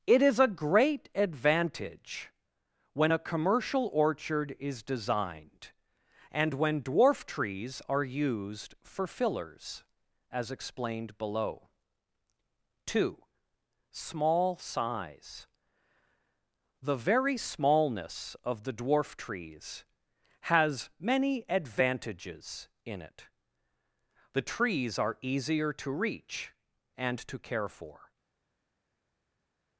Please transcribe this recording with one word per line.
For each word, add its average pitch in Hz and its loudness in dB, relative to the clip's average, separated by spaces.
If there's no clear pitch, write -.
It 240 8
is 262 6
a 262 8
great 208 2
advantage 151 0
when 156 4
a 165 4
commercial 208 0
orchard 151 2
is 135 -6
designed 101 -4
and 151 0
when 151 0
dwarf 214 4
trees 107 -4
are 139 0
used 120 -4
for - -6
fillers - -4
as 123 -4
explained 113 -6
below. 107 -4
Two. 156 0
Small 170 0
size. 107 -6
The 139 0
very 240 2
smallness 139 0
of 113 -4
the 131 -4
dwarf 135 0
trees 82 -10
has 156 2
many 262 0
advantages 123 -2
in 101 -8
it. - -18
The 135 -2
trees 147 0
are 113 0
easier 143 0
to - -6
reach 156 -6
and 127 -2
to 127 -10
care 107 -4
for. - -16